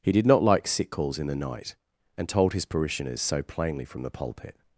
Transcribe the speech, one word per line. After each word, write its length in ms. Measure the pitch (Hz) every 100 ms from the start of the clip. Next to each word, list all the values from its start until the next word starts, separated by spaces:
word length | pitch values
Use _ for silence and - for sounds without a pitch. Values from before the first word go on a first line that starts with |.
He 100 | -
did 140 | 98
not 180 | 117 139
like 240 | 110 95 -
sick 240 | - -
calls 300 | - 71 69
in 80 | 73
the 80 |
night, 400 | 69 69 57 - - _ _ _ -
and 120 | 87
told 240 | 101 95
his 120 | 95
parishioners 560 | - 82 78 - 67 60
so 220 | - 73
plainly 420 | 69 - 82 71
from 180 | 64 64
the 80 | 65
pulpit. 460 | - 64 - - _ _